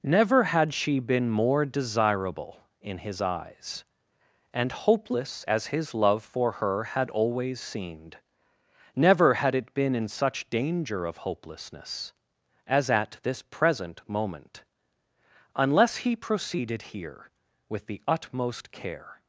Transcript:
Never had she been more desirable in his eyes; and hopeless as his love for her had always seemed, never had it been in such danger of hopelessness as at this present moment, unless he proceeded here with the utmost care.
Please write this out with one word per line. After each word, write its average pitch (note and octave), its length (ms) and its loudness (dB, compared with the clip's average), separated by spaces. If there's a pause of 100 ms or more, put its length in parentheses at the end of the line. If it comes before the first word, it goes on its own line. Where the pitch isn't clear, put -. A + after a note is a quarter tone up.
Never G#3 420 4
had D#3+ 280 2
she C#3+ 260 0
been B2 300 0
more B2 360 4
desirable G#2+ 920 0 (220)
in F#2+ 180 -8
his G2 220 -8
eyes; - 640 -6 (720)
and B2 180 -2
hopeless - 720 0
as A2 240 0
his D#3 260 -4
love G#2+ 300 4
for A#2+ 300 -2
her G2+ 300 -2
had C3 260 -2
always B2 500 -2
seemed, E2 580 -10 (760)
never D#3+ 400 6
had C3 200 0
it B2+ 180 -4
been C3+ 220 2
in A2+ 120 0
such - 440 -4
danger A#2+ 560 -2
of E2+ 140 -6
hopelessness - 920 -10 (540)
as B2+ 220 2
at G#2+ 340 0
this B2+ 200 -4
present G2 640 -2
moment, G#2 560 -6 (920)
unless D3 420 4
he A#3+ 200 -2
proceeded A#2+ 680 -4
here E2 460 -12 (400)
with G#2+ 180 -6
the G2+ 200 -8
utmost B2+ 640 -4
care. - 580 -10